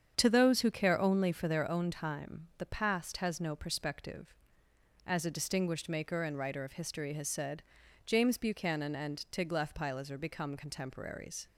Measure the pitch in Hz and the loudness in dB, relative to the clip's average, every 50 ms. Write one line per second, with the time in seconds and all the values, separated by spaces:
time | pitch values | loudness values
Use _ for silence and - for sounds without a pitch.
0 | _ _ _ - - 240 214 247 254 254 254 - - 226 - - 202 190 175 - | _ _ _ 4 6 6 8 10 8 8 8 6 4 2 2 4 4 6 6 6
1 | 196 196 190 196 190 180 165 - - 160 160 156 143 - 165 175 175 175 165 - | 6 4 4 4 4 2 0 0 0 2 2 2 2 2 0 0 0 0 -2 -2
2 | - 156 147 147 - - - - 160 - - - 180 _ - - 214 208 196 175 | -4 -4 -4 -4 -8 -10 -12 -14 -14 -16 -12 -12 -8 _ -4 -2 0 0 0 0
3 | - - - - 190 180 165 - 175 156 151 - - 170 - - - 151 143 - | -4 -8 -6 -2 -2 -2 -2 -2 -2 -4 -4 -4 -4 -4 -4 -2 -2 -4 -6 -4
4 | - - - - - - - _ - _ _ _ _ _ _ _ _ _ _ - | -10 -10 -10 -10 -14 -16 -20 _ -20 _ _ _ _ _ _ _ _ _ _ -18
5 | _ - 185 170 156 170 147 156 - - - 185 185 170 165 156 - - 165 156 | _ -2 -2 0 0 -2 -2 -2 -2 0 2 2 2 2 0 -4 -4 -4 -4 -4
6 | 156 - 175 170 170 151 147 139 135 135 135 139 135 135 - - 160 - - 160 | -2 -2 -2 -2 -2 -2 -2 -2 -4 -4 -4 -4 -8 -8 -8 -8 -8 -6 -6 -6
7 | 151 143 147 151 147 - - - 147 139 151 156 - _ - - - - - - | -4 -4 -4 -4 -4 -4 -4 -4 -4 -4 -6 -8 -12 _ -20 -20 -20 -20 -20 -18
8 | - - 220 226 233 254 233 - - 220 208 - - 175 160 151 147 147 147 135 | -4 2 4 4 6 4 2 2 -2 -2 -2 0 0 0 0 0 0 -2 -2 -2
9 | 151 147 143 - - _ - - 180 160 175 156 151 143 - - 156 143 131 131 | -4 -4 -4 -6 -8 _ -4 -4 -2 0 0 -2 -2 -2 -4 -4 -4 -2 -4 -4
10 | 139 143 139 139 160 156 - - 156 143 143 135 - 147 - - 135 131 - - | -6 -8 -6 -6 -6 -6 -4 -4 -4 -4 -4 -6 -8 -10 -8 -6 -8 -8 -6 -8
11 | - - - - - - - - - - _ | -8 -8 -8 -8 -10 -10 -10 -12 -12 -12 _